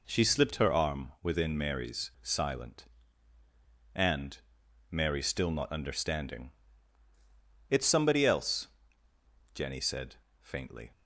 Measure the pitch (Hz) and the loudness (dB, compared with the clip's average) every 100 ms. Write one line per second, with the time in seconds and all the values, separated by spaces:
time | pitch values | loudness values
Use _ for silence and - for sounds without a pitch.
0 | - - 113 - 143 - 107 78 76 71 | -2 2 4 4 2 4 4 6 2 0
1 | 65 - 87 80 80 76 73 67 60 58 | -10 -4 -2 0 0 0 -2 -2 -6 -8
2 | - - - - 73 64 60 - - - | -10 -12 -6 -2 -2 -4 -10 -16 -20 -20
3 | _ _ _ - _ _ - - - - | _ _ _ -20 _ _ -20 -20 -12 0
4 | 92 71 69 - _ _ _ - _ 80 | 2 2 -4 -12 _ _ _ -20 _ 0
5 | 78 71 65 - 87 78 69 78 69 - | 0 0 -2 0 0 0 -4 -4 -4 -4
6 | - 78 71 60 64 _ _ - _ _ | -4 -4 -4 -10 -12 _ _ -20 _ _
7 | - _ _ - _ - - 135 - 156 | -20 _ _ -20 _ -20 0 0 4 4
8 | 151 147 135 82 - - - _ _ _ | 4 4 4 4 0 -6 -8 _ _ _
9 | _ _ _ _ _ - 69 67 - 67 | _ _ _ _ _ -6 -6 -4 -6 -6
10 | 62 - _ _ - 69 64 58 55 _ | -10 -16 _ _ -10 -10 -10 -14 -16 _